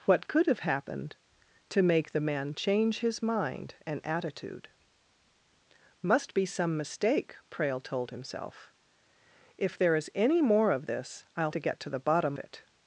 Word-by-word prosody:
What - - +5
could 320 +3 +3
have 270 - +3
happened - - -3 0.5
to 195 - +4
make 165 -4 +3
the 155 - +1
man 145 -1 -2
change 215 +6 +2
his 230 -1 -1
mind 225 -2 -2
and 150 -3 -6
attitude? 160 -1 -5 1.3
"Must 220 +10 +2
be 195 - +3
some 175 -3 -1
mistake!" 155 - 0
Prale 140 -5 -1
told 125 -2 -5
himself. 125 +1 -11 0.9
"If 190 - -2
there 170 -3 +5
is 155 -1 -2
any 265 +12 +4
more 215 -6 +5
of 130 -2 -1
this, - - -6
I'll 160 -2 0
to 165 - -4
get - - -2
to 145 - -8
the 135 - -3
bottom 150 +1 +2
it!" - - -13
170 Hz, 160 wpm, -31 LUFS, 150-215 Hz, 1.3 s, What